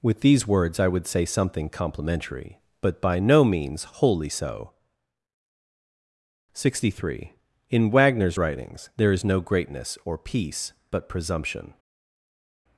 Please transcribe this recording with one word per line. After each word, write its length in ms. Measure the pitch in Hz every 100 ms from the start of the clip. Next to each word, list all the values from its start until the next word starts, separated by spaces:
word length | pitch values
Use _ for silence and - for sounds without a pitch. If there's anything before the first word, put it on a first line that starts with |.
With 180 | 120 104
these 260 | 139 139 104
words 320 | 98 85 82
I 80 | 92
would 180 | 90
say 200 | 85 90
something 440 | 85 - 92 - 76
complimentary, 880 | - 85 - 76 85 - 65 - - _ _
but 200 | 101 90
by 180 | 92 87
no 240 | 104 151
means 400 | 123 87 69 78
wholly 460 | - - 135 87 73
so. 420 | - 71 53 53 _ _ _ _ _ _ _ _ _ _ _ _ _ _ _ _ _ _
Sixty 360 | - 139 - 113
three. 440 | - 85 62 - _ _ _ _
In 220 | 117 110
Wagner's 480 | 127 139 120 92 85
writings 520 | 82 67 50 - -
there 160 | - 104
is 140 | 92
no 160 | 104 92
greatness 560 | 85 92 73 69 57 -
or 120 | - 80
peace, 540 | - 127 78 - - _ _
but 200 | 95 -
presumption. 640 | 92 80 82 73 - 50 - _ _ _ _ _ _ _ _ _